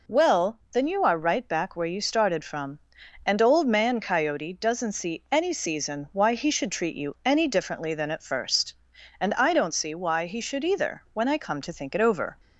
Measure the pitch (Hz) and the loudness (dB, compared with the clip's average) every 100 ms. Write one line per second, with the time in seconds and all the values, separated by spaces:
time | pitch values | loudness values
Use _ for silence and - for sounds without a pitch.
0 | - 226 320 190 180 - _ 240 285 392 | 0 4 6 6 2 -2 _ -2 0 2
1 | 320 165 165 214 - 160 180 170 170 185 | 2 2 2 0 0 -2 -2 -4 -4 -4
2 | - 226 208 165 - 151 139 147 _ - | -2 2 2 0 -4 -8 -8 -10 _ -20
3 | - - - 208 226 320 277 214 226 240 | -20 -6 -2 4 6 6 4 2 2 0
4 | - 175 151 147 156 185 220 240 233 - | 0 0 0 -2 -8 -2 -2 -2 -4 -4
5 | 175 165 _ 294 359 320 175 156 147 143 | -6 -8 _ 0 0 -4 -4 -4 -4 -8
6 | 143 196 214 233 302 - 226 - 170 - | -8 0 2 2 0 0 -4 -4 -4 -4
7 | 143 - 254 294 320 190 - 170 160 156 | -8 -2 2 2 2 0 -2 -6 -4 -4
8 | 151 160 - 131 - - - - _ - | -4 -6 -4 -6 0 -2 -2 -10 _ -20
9 | - - 196 - 277 330 180 - 156 160 | -20 -4 -2 2 2 2 2 -2 -6 -4
10 | 180 165 170 226 220 277 320 392 131 - | -2 -2 -2 -6 -6 -4 -2 0 -2 -4
11 | _ 208 240 302 - 147 139 - 139 180 | _ -2 0 -2 -2 -6 -6 -10 -6 2
12 | 226 175 98 - _ | 2 2 -4 -8 _